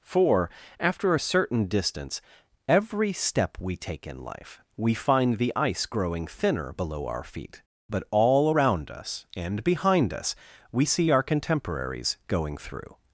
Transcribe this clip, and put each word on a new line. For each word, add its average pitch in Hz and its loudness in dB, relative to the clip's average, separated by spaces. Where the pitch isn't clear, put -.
For, 123 4
after 180 2
a 147 2
certain 120 0
distance, 90 -4
every 208 2
step - -2
we 90 -4
take - -10
in 65 -12
life - -16
we 113 2
find 127 2
the 120 0
ice 123 -2
growing 85 -2
thinner 85 -2
below 76 -6
our 60 -6
feet, - -14
but - -4
all 131 4
around 131 2
us - -12
and 95 -4
behind 180 2
us - -6
we 131 2
see 165 2
our 131 6
contemporaries 71 -2
going 78 0
through. - -12